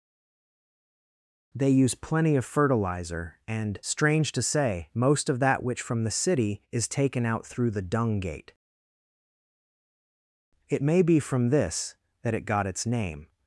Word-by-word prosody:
They 135 Hz, -1 st, +1 dB
use 130 Hz, -3 st, +5 dB
plenty 160 Hz, -1 st, +1 dB
of 130 Hz, -4 st, 0 dB
fertilizer 90 Hz, -, -1 dB
and, 110 Hz, -3 st, -5 dB
strange 150 Hz, -1 st, +2 dB
to 125 Hz, -, -2 dB
say, 110 Hz, -, 0 dB
most 135 Hz, +6 st, +2 dB
of 130 Hz, -5 st, 0 dB
that 135 Hz, -2 st, +3 dB
which 125 Hz, -1 st, -3 dB
from 115 Hz, -2 st, -3 dB
the 110 Hz, -, -2 dB
city 105 Hz, -, 0 dB
is 115 Hz, -5 st, 0 dB
taken 135 Hz, -3 st, -1 dB
out 115 Hz, -1 st, -2 dB
through 120 Hz, -2 st, -2 dB
the 105 Hz, 0 st, -4 dB
Dung 110 Hz, +2 st, -1 dB
Gate. 95 Hz, -5 st, -9 dB, 2.2 s
It -, -, -1 dB
may 155 Hz, +6 st, +4 dB
be 170 Hz, -3 st, +6 dB
from 125 Hz, -3 st, 0 dB
this 145 Hz, +2 st, 0 dB, 0.3 s
that 115 Hz, -1 st, -2 dB
it 110 Hz, -, -4 dB
got 100 Hz, -3 st, 0 dB
its 95 Hz, +2 st, -3 dB
name. 95 Hz, -10 st, -4 dB
120 Hz, 145 wpm, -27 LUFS, 105-140 Hz, 2.2 s, be